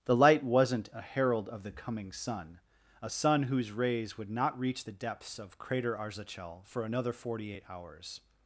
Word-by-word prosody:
The 125 - +5
light 145 +3 +9
wasn't 125 -4 +4
a 115 - -10
herald 120 -7 +1
of 110 -2 -10
the 105 - -9
coming 105 -2 -8
sun, 90 -6 -7 0.4
a - - -7
sun 150 -1 +4
whose 125 -5 -1
rays 115 -2 -1
would 110 -2 -9
not 120 +3 0
reach 130 0 -2
the 110 - -11
depths 95 - -8
of - - -14
Crater 120 -1 -2
Arzachel 100 -5 -9
for 120 +3 -5
another 120 +2 -1
forty 115 -3 -7
eight 100 -1 -11
hours. 90 -1 -12
115 Hz, 185 wpm, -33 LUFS, 105-125 Hz, 0.4 s, light